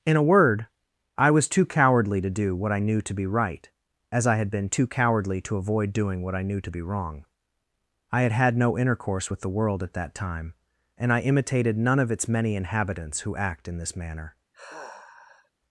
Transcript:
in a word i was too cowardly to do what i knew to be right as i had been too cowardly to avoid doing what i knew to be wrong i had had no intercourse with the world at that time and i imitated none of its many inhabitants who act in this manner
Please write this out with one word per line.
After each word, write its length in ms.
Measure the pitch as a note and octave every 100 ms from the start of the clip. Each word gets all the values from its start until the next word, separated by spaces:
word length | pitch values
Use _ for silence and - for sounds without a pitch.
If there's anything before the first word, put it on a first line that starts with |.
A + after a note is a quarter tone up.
in 120 | -
a 80 | D#3
word 420 | D3+ G3 D3 G#2+ A2+ _ _ _ _
i 140 | - C#3+
was 180 | D3+ D3
too 160 | F#3+
cowardly 580 | F3 D#3+ C3 B2 G2+ G2+
to 100 | F#2+
do 240 | F#2+ G2+
what 160 | F2+ G#2
i 80 | G2+
knew 220 | G#2 G#2+
to 120 | -
be 140 | G2+ F#2+
right 420 | A2 G#2+ C#2+ - _ _ _ _
as 160 | A#2+ A#2+
i 100 | A2
had 140 | G2+
been 200 | G2+ G2+
too 180 | - B2
cowardly 540 | - A#2+ A2+ F#2+ F#2+
to 160 | - G#2
avoid 340 | F#2+ A2 G#2
doing 300 | A2 G2+ F#2
what 120 | F#2
i 80 | F#2
knew 200 | F#2+ G2+
to 80 | F#2
be 100 | E2+
wrong 460 | E2+ G2+ E2+ D2+ - _ _ _ _ _ _ _ _
i 120 | A#2+
had 100 | B2
had 240 | A2 B2+ A#2+
no 220 | A#2+ F#2+
intercourse 520 | B2+ A#2 - F#2+ -
with 120 | G2
the 80 | G2
world 340 | G2 A2 G2
at 120 | F2+
that 200 | F2+ F2
time 400 | - F#2+ E2 D#2+ - _ _ _ _
and 140 | A#2+
i 100 | A#2+
imitated 560 | C3+ C#3 B2 C3 A#2 A2
none 200 | A#2+ C#3
of 140 | A#2+
its 160 | A2 -
many 260 | A2+ A2+
inhabitants 680 | G2+ F2+ A2 G2+ F2 D#2 -
who 140 | G#2+ F#2+
act 320 | G2 E2 -
in 100 | E2+
this 180 | E2 F#2+
manner 400 | E2+ D#2 D#2 _ _ _ - - - - - - - - _ _ _